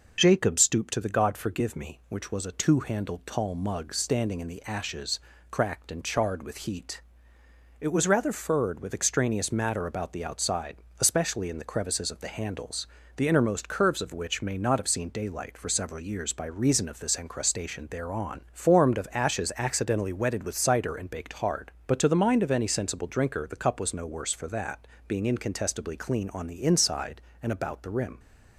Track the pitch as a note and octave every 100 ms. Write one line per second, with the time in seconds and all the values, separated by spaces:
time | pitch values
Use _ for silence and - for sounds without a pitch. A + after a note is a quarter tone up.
0 | - - F3+ F#3+ G#2 E2+ - A2 - -
1 | G#2 G#2+ G#2 - A2+ G2 A#2 - C#2+ -
2 | - G2+ - G2 F#2+ - - D3 - G#2+
3 | F#2+ F2 - - G#2 F2 G2+ F2+ D#2+ -
4 | - B2 A2 F2+ E2+ F2 - G#2 - D2+
5 | C#2+ - - - - - G#2+ F2 - E2
6 | - - G#2+ E2 D2 - - F#2 - -
7 | - - - - - - - - D3+ E3+
8 | F#3 G3+ C#4 - - D#3 G#2+ F2 F#2+ -
9 | - - B2 G#2+ - A2+ A2+ G#2+ E2+ F#2
10 | E2+ E2+ E2 C#2 - F2 D2+ - - -
11 | D#3+ E3 E3 A2+ F2+ D#2+ D2+ A#2 F2+ -
12 | F2 - - - G#2+ F#2 - - - -
13 | - - C#3+ D#3+ A2+ G#2 - - G3 -
14 | G2+ E2+ E2+ - G2+ F#2+ A2+ C3 - -
15 | E2+ G#2+ G#2 D#2+ - - F#2 - F2 D#2+
16 | F2 G2+ D#2+ - D#2+ E2+ C3 B2 E2+ -
17 | - - E2+ - - F#2 E2+ - D2+ E2+
18 | E2+ G#2 G#2+ - - - - F3+ C#3 G#2+
19 | F#2 A#2+ B2 - F2 - B2+ - A#2 G#2+
20 | F#2+ F2+ B2 A#2 F2 - - B2 F2+ D#2
21 | F#2 D#2+ - - G#2+ - - - - C3
22 | D3+ E3 G#3 B3 E3 B2+ A2 - G2 F2+
23 | E2+ B2+ C#3 E2 D2+ - B2 - F#2+ F2+
24 | E2 D#2+ D2+ - E2 A2 - - - -
25 | - G2 A2 B2 A#2 F#2 G2+ - D#2+ D#2
26 | - B2 G2 F#2+ E2+ F2 C#3+ F3 - C#2+
27 | - - - - A2+ G#2+ - - F#2 A2+
28 | G2+ B1+ - - -